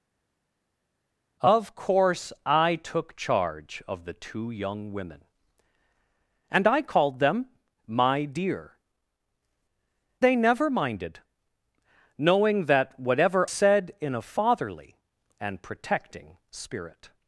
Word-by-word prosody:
Of 220 -2 +3
course 190 -3 +1
I 165 +2 +4
took 165 0 -6
charge 75 -1 -3
of 90 -3 -9
the 85 - -10
two 115 +6 -10
young 105 -1 -8
women, 85 -8 -11 1.3
and 190 +4 +3
I 280 +8 +5
called 140 - +1
them 230 - +1 0.4
"my 130 +5 +1
dear," 170 +6 -6 1.4
they 255 0 +6
never 245 +6 +3
minded, 110 - -4 1.0
knowing 195 +5 +3
that 135 -2 +2
whatever 165 +9 +2
said 200 -2 +3
in 145 -5 -4
a 115 - -6
fatherly 210 - -2 0.4
and 100 -2 -8
protecting - - -7
spirit. - - -12
150 Hz, 100 wpm, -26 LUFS, -, 1.4 s, they